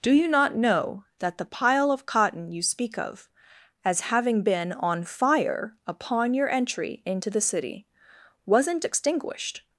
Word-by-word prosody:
Do 245 - +2
you 300 +4 +6
not 285 -2 +4
know 225 -3 +1 0.2
that 180 -1 -3
the - - -6
pile 275 +3 +3
of 275 0 -3
cotton 190 -6 +1
you 170 0 -8
speak 230 +6 0
of - - -8 0.6
as 185 -1 +2
having 235 -2 +1
been 180 -4 0
on 170 -1 -2
fire 255 - 0
upon 240 0 -2
your 275 +1 +1
entry 250 -2 -2
into 190 +2 -4
the 215 +1 -1
city 210 -2 -1 0.6
wasn't 275 - +3
extinguished 295 +1 -2
235 Hz, 155 wpm, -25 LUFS, 195-265 Hz, 0.6 s, you